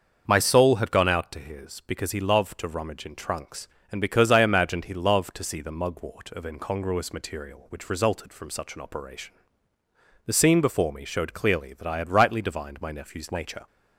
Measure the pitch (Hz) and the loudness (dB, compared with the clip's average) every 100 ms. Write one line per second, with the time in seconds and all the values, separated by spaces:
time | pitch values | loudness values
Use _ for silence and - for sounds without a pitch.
0 | _ _ - 101 - 127 131 113 110 98 | _ _ 2 2 6 6 8 4 2 4
1 | 90 87 - 80 71 71 - - - 92 | 4 2 -2 -14 -14 -16 -16 -18 -10 -6
2 | 95 101 95 107 98 - 87 82 80 76 | -4 -4 2 2 2 -8 -8 -8 -8 -12
3 | 78 73 - 104 73 - - _ _ 101 | -14 -10 -6 -6 -6 -16 -18 _ _ -4
4 | 117 117 117 113 110 98 87 87 82 92 | 0 4 6 6 6 4 2 -2 -6 0
5 | 95 101 90 - 92 80 76 80 90 82 | 4 4 2 -10 -8 -8 -8 -4 -4 -6
6 | 82 - - - 85 76 - 98 95 90 | -14 -14 -14 -10 -10 -10 -6 -4 -2 -4
7 | 80 - - 78 71 69 - - - 92 | -4 -10 -10 -10 -12 -18 -18 -16 -8 0
8 | 110 95 - - 76 - 78 78 69 76 | 0 -2 -10 -16 -12 -10 -10 -14 -12 -12
9 | 67 65 - _ _ _ _ _ _ _ | -12 -16 -18 _ _ _ _ _ _ _
10 | _ _ - - 156 170 139 - 80 69 | _ _ -4 4 6 6 4 0 -2 -4
11 | 69 - 80 - 107 85 67 67 82 80 | -8 -6 -6 -2 0 0 -2 -12 -6 -6
12 | 80 98 117 113 95 80 73 73 80 76 | 2 4 4 2 -4 -6 -10 -10 -10 -10
13 | 69 82 78 87 80 - - _ _ | -12 -14 -8 -8 -6 -14 -16 _ _